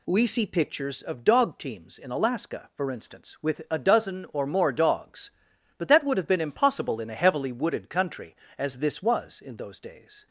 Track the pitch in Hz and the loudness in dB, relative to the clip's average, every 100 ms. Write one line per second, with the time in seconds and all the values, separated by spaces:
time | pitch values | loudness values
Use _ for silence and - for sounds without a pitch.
0 | - 190 233 - 214 175 147 - 139 135 | 2 2 4 4 2 0 0 -2 -4 -4
1 | - 131 120 247 220 - 135 98 80 - | -6 0 4 4 2 -2 -8 -8 -12 -12
2 | 131 131 220 247 - - - - 139 123 | -6 -2 0 -2 -6 -8 -12 -6 -4 -4
3 | - 92 - - 156 151 - 156 135 220 | -10 -10 -14 -4 -4 -4 -4 0 4 4
4 | 196 185 185 147 139 180 160 123 160 92 | 2 -8 -6 -4 -2 2 0 4 2 2
5 | - - - _ _ _ _ _ 170 302 | -4 -12 -12 _ _ _ _ _ 4 4
6 | 277 220 151 185 151 - 277 - 123 113 | 6 -2 2 0 0 2 2 2 -2 -4
7 | 110 110 180 160 135 120 160 135 95 175 | -4 2 2 2 -4 -2 -2 -2 -2 -2
8 | 185 - 87 _ - - 139 123 147 - | -2 -6 -14 _ -20 -6 -4 -2 -2 0
9 | 208 196 78 - 135 113 104 - 104 82 | 0 -2 -2 -8 -8 -10 -10 -10 -12 -16
10 | 101 - - | -16 -16 -14